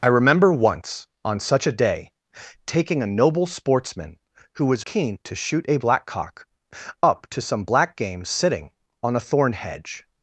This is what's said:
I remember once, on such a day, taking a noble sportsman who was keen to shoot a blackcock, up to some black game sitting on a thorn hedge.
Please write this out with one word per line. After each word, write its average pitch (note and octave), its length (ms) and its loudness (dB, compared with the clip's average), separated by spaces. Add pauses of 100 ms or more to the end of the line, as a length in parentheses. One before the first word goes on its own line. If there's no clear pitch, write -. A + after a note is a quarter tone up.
I B2+ 40 4
remember C#3 440 6
once, A2 540 0 (180)
on G#2+ 160 -2
such - 280 0
a - 40 0
day, G#2+ 400 -2 (540)
taking D#3+ 380 -2
a G#2 40 -2
noble D3+ 380 2
sportsman B2+ 720 -4 (360)
who D3 120 -2
was C3 180 0
keen A#2+ 440 -4
to - 120 -10
shoot - 320 -4
a C#3+ 100 2
blackcock, A#2+ 720 -2 (560)
up D3+ 280 0
to B2+ 120 -8
some G#2 220 -4
black C3+ 300 0
game F#2 300 -8
sitting F#2+ 460 -4 (320)
on A#2+ 120 -2
a A#2+ 60 0
thorn C#3 320 2
hedge. - 520 -12 (180)